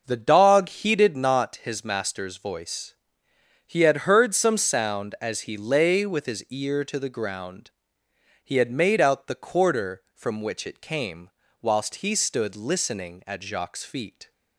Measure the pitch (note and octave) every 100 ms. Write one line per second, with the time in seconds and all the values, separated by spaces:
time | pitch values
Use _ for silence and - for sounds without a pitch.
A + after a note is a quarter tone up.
0 | - B2 A2 D#3+ G3 G3+ F#3 - G#3 G#3+
1 | G#3 C#3 C3 C3 A2 - - G#2+ A2 G2
2 | F#2+ - F#2+ F#2 G2+ E2+ E2+ - - _
3 | _ _ _ _ _ _ _ E3+ D#3+ D3
4 | F3+ G#3 A#3+ F#3+ A3+ A3 - C3 A2 G2+
5 | G2+ - A#2 G#2+ - G#2 G#2+ C#3+ E3+ F#3
6 | G3+ D#3+ - G#2 - C3 C#3 C#3+ C#3 C#3
7 | C3+ B2 G#2 F#2+ F2+ F#2 - _ _ _
8 | _ _ _ _ _ C3+ A#2+ C3 F3+ G#3+
9 | C#3+ C3+ - B2+ - F3 F#3 C3+ F#2+ F#2
10 | _ _ B2+ G#2+ G#2+ F#2 F#2 - - D#3
11 | A2 E2 F2 _ _ _ A2+ G#2+ - -
12 | G3+ G#3+ - C3 G#2 G2+ A2+ F3+ - G#2+
13 | F2 F2+ G2 G2 G2 G2+ F2 - - C#3
14 | A2 _ - _ _